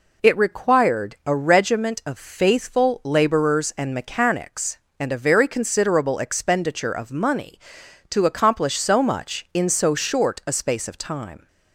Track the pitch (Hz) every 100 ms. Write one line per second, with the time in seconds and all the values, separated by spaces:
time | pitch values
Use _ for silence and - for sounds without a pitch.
0 | _ _ 208 170 208 - - 254 214 113
1 | 104 - - 143 143 175 196 220 220 226
2 | - - - - 185 240 - 254 254 247
3 | 139 151 151 156 151 151 151 - 135 131
4 | - - 240 151 - - - - _ _
5 | 139 127 139 185 277 240 226 - 202 170
6 | 139 131 - - - 180 160 - 120 95
7 | 113 139 240 247 - _ - - - -
8 | _ 208 175 - - 127 143 - - 214
9 | 262 101 - - - 175 180 - 165 151
10 | - 269 151 - - 139 - 117 - -
11 | - 151 107 78 _ _ _